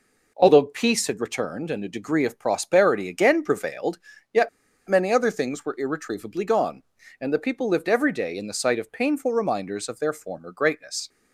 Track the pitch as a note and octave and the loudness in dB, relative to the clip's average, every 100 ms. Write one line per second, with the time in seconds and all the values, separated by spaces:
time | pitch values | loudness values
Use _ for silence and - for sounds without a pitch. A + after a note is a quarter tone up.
0 | _ _ _ - - D3 D3 - A#3 A3+ | _ _ _ 6 10 10 8 0 0 2
1 | - A2 A#2 - F#2 F#2 D#3+ A#2 G2 G#2+ | -2 -4 -6 -4 -6 -6 -6 -6 -6 -10
2 | G2+ D#3 B2 - A#2+ G2 - F3 G3 A2 | -2 0 0 -2 -2 -2 2 4 4 0
3 | F#2 F2 G#3 D#4+ D4+ A#2+ D#2+ B1+ D#3 F3 | -6 2 2 2 0 -2 -2 -6 -8 -8
4 | - - _ A3+ - _ _ _ - F#3+ | -20 -20 _ -2 -2 _ _ _ -2 0
5 | F#3 A#3+ A#3 - B2+ C#3+ D3+ - C3+ D#3 | 2 0 0 -2 -4 -4 -8 -6 -6 -6
6 | - G2+ A2 D#3+ G3 A3 G2+ C2+ _ _ | -6 -8 -8 -8 0 0 0 -6 _ _
7 | - - C3+ D3 B3+ C4 A#3+ F3 - A#3+ | -20 -10 -4 -2 -2 -4 -2 0 2 2
8 | D4 C#3+ F2 F2 G#2 - B2+ A#2+ - - | 0 -2 -6 -6 -8 -4 -2 -2 -4 -4
9 | C4 D4 B3+ A#3 F#3+ G#2+ F#2+ G2+ A2+ A2+ | -2 0 -2 -2 -2 -4 -4 -8 -8 -4
10 | D3+ D3+ F#2+ E2+ E2+ F2+ D3 D3+ B1+ - | -6 -6 -12 -12 -14 -4 -4 -4 -12 -12
11 | - _ _ | -12 _ _